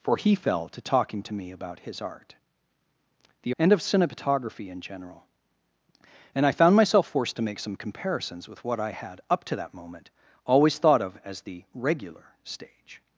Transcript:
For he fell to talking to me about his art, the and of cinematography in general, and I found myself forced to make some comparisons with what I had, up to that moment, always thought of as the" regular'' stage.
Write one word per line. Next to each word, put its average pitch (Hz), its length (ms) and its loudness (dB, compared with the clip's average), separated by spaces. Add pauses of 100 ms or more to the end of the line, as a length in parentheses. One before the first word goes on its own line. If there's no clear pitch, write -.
For 120 160 0
he 208 160 2
fell 87 360 -2
to - 120 -14
talking 113 420 0
to - 100 -10
me 92 180 -8
about 90 280 -12
his 107 220 -12
art, - 340 -14 (1080)
the 123 160 -4
and 180 120 6
of 190 80 6
cinematography 139 880 -2
in 90 120 -12
general, 90 440 -16 (1080)
and 139 140 2
I 139 40 4
found 170 240 6
myself 208 300 6
forced - 300 -2
to 117 80 -4
make 104 160 -6
some 101 160 -8
comparisons 110 720 -8
with - 140 -18
what 120 160 -4
I 107 100 -4
had, 95 400 -12
up 180 160 0
to 139 100 -4
that 90 200 -10
moment, 85 340 -16 (380)
always 147 320 4
thought 139 220 6
of 95 220 -8
as 98 180 -12
the" 92 240 -14 (100)
regular'' 120 580 -6 (100)
stage. - 600 -18 (140)